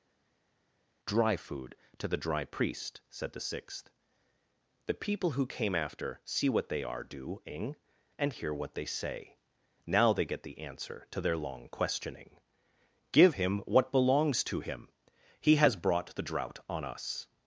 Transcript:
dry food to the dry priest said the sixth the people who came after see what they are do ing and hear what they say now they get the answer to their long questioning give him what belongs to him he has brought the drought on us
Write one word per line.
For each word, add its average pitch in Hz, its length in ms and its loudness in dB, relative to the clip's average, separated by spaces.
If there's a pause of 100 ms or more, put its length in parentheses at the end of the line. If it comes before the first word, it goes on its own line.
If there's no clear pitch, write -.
(1040)
dry 104 320 4
food 67 380 -10 (240)
to 98 80 -4
the 85 100 2
dry 76 280 0
priest - 640 -4
said - 240 -6
the - 80 -10
sixth - 480 -8 (960)
the 107 80 -4
people 196 380 -2
who 131 160 -2
came 101 280 -2
after 73 500 -4
see - 240 -2
what 107 200 2
they 76 140 -2
are 60 200 -6
do 71 420 -8
ing 90 300 -6 (420)
and 147 160 -2
hear 76 200 -4
what 73 220 -6
they 78 100 -4
say - 520 -8 (480)
now 107 280 4
they 90 120 2
get 73 180 -6
the - 160 -12
answer 69 520 -12
to 98 100 -4
their 82 160 0
long 65 320 -6
questioning - 680 -6 (760)
give 165 260 8
him 95 260 2
what 113 340 4
belongs 135 520 4
to 90 140 -2
him 62 300 -6 (520)
he 151 140 8
has 143 220 6
brought 87 400 0
the 92 80 -4
drought 73 440 -4
on 80 160 -2
us - 440 -8 (180)